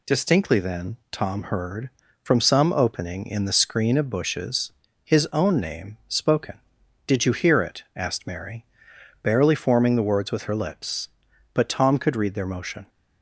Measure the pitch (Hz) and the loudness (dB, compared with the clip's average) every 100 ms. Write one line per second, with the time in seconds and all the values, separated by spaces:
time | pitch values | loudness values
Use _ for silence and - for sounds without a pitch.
0 | - 135 - 180 196 107 90 87 92 113 | -2 -2 4 2 4 0 0 -4 -6 -10
1 | _ - 98 98 - 98 90 101 127 _ | _ -6 -4 -4 -4 -6 -4 -10 -12 _
2 | _ _ - 123 - 135 160 147 120 - | _ _ 2 2 4 4 4 2 0 0
3 | 87 92 104 104 98 - - 117 113 135 | -6 -8 -6 -4 0 0 0 0 2 0
4 | 143 98 87 - 101 - - _ _ _ | 0 -4 -4 -6 -6 -6 -8 _ _ _
5 | - 156 147 151 190 165 82 78 98 110 | 2 2 2 0 2 2 -2 -8 -12 -16
6 | _ - - 156 - - _ _ _ _ | _ -2 2 0 -2 -18 _ _ _ _
7 | - 131 135 117 170 143 85 - _ - | -2 2 2 2 4 4 2 -8 _ -8
8 | 90 - - 85 95 113 _ _ - - | -6 -6 -10 -10 -12 -14 _ _ -20 -20
9 | - _ - 113 147 151 - 120 120 120 | -20 _ 0 4 4 4 2 4 4 2
10 | 104 101 98 107 - 107 85 - - - | 2 0 0 -6 -4 -4 -4 -8 -10 -10
11 | - _ _ _ _ - 120 - 135 139 | -12 _ _ _ _ -2 -2 2 2 4
12 | 156 120 104 104 92 92 - 107 98 _ | 0 0 -2 -2 -6 -6 -8 -12 -16 _
13 | _ _ | _ _